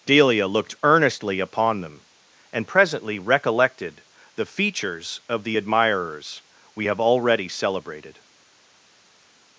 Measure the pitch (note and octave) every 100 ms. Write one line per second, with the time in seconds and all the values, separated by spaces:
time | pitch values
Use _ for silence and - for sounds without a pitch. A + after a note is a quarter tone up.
0 | - C#3+ C3+ A2 F#2+ G#2+ G2+ - D3 D#3+
1 | C#3 - G#2 F#2+ F#2 - A2+ G#2 E2 C#2+
2 | _ _ _ _ _ A#2 G#2+ F#3 F#3 D3+
3 | G#2+ G#2+ F#2+ C#3 C3 A2+ B2+ - F2 D2+
4 | _ _ - - G#2+ - G3+ - G2 E2
5 | E2 - - A#2 G#2+ A2 G2+ A2+ A2+ G2
6 | E2+ D2+ - - _ _ _ - G#2 G2+
7 | A2+ B2+ A#2+ A2+ F#2 - G#2+ F#2+ E2+ D#2
8 | D2+ - _ _ _ _ _ _ _ _
9 | _ _ _ _ _